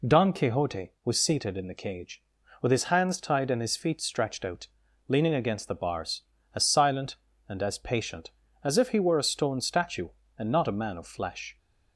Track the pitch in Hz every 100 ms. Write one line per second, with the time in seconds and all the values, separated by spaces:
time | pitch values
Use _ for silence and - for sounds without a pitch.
0 | 123 151 190 - 131 123 147 95 90 _
1 | - 117 - 151 104 95 92 92 104 90
2 | 87 - _ _ _ - 127 127 - 180
3 | 185 175 - 143 135 120 113 - 165 156
4 | - - 107 - 92 90 - _ _ _
5 | - 135 165 143 113 104 - 95 87 85
6 | 80 - _ _ _ - - - 143 135
7 | 135 - _ _ - 98 101 - - 120
8 | - 85 - _ _ _ 143 170 247 214
9 | 180 160 131 - 143 131 - 175 170 -
10 | 85 _ _ - 110 151 156 101 110 87
11 | - - 92 - - - _ _ _